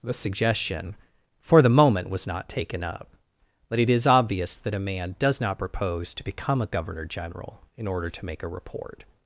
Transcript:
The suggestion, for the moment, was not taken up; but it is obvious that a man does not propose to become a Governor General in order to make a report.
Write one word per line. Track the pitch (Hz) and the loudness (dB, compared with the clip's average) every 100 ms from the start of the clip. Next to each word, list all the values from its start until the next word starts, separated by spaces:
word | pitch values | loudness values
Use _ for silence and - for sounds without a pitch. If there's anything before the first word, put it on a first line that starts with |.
The | 120 | -6
suggestion, | - 107 95 113 110 - 82 90 101 _ _ _ _ | -4 -4 0 0 2 -2 -6 -8 -14 _ _ _ _
for | - 165 | 6 8
the | 127 | 10
moment, | 127 147 95 92 | 8 6 4 -2
was | 95 | -6
not | - 87 - | -4 -8 -6
taken | - - 90 | -8 -6 -6
up; | 85 - - _ _ _ _ _ _ | -8 -8 -16 _ _ _ _ _ _
but | 117 | 0
it | 117 | 2
is | 120 135 | 4 6
obvious | 127 110 95 87 | 4 4 -2 -4
that | - 107 | -4 -4
a | 101 | -4
man | 98 92 87 92 | -4 -4 -6 0
does | 135 139 | 0 2
not | 110 95 | -2 -2
propose | 92 - 98 85 87 | -6 -4 -2 -2 -4
to | - | -6
become | - - - 135 | -8 -6 -2 -2
a | 107 | 0
Governor | 92 82 80 | -4 -4 -8
General | 80 - 85 87 - - - - | -8 -8 -8 -10 -12 -16 -20 -10
in | 107 | -4
order | 92 85 | -4 -4
to | - | -6
make | 87 80 | -10 -8
a | 85 | -8
report. | 85 - - - - - _ | -10 -10 -12 -12 -14 -20 _